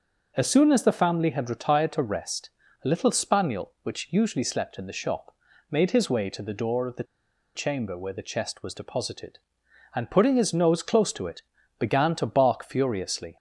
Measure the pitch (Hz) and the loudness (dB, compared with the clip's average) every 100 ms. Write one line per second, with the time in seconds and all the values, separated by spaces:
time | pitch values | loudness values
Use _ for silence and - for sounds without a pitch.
0 | _ _ _ - - 262 302 269 - - | _ _ _ -2 4 6 8 6 4 2
1 | 175 170 160 131 120 117 - 151 160 - | 0 2 0 0 -4 -4 2 2 2 -2
2 | 117 92 - - - _ _ _ 127 170 | -2 -4 -4 -10 -10 _ _ _ -4 0
3 | 247 - - 202 170 101 - _ 131 - | 0 0 0 0 0 -4 -8 _ -8 -8
4 | - 185 226 - 120 - 95 - 92 - | -2 0 0 -2 -4 -4 -6 -10 -10 -6
5 | - 104 - _ _ _ _ 147 185 247 | -6 -6 -8 _ _ _ _ -2 2 2
6 | - 120 98 - 107 104 113 123 127 120 | 0 -2 -2 -6 -8 -4 -2 -2 -4 -8
7 | - _ _ _ _ - 151 143 104 87 | -12 _ _ _ _ -6 -4 -4 -6 -6
8 | 95 95 - 117 104 - 95 - - 127 | -8 -8 -6 -6 -6 -10 -12 -12 -6 -6
9 | 110 - - - _ _ _ _ _ 123 | -6 -10 -14 -18 _ _ _ _ _ -8
10 | 117 185 254 254 196 170 170 165 - 196 | 2 4 6 4 2 2 4 2 2 2
11 | 185 - 87 - _ _ _ _ 107 135 | 2 -2 -8 -8 _ _ _ _ 0 2
12 | 156 165 123 139 131 113 - 127 131 101 | 2 0 0 4 4 2 -4 -2 0 -2
13 | 90 - 85 - | -4 -6 -10 -14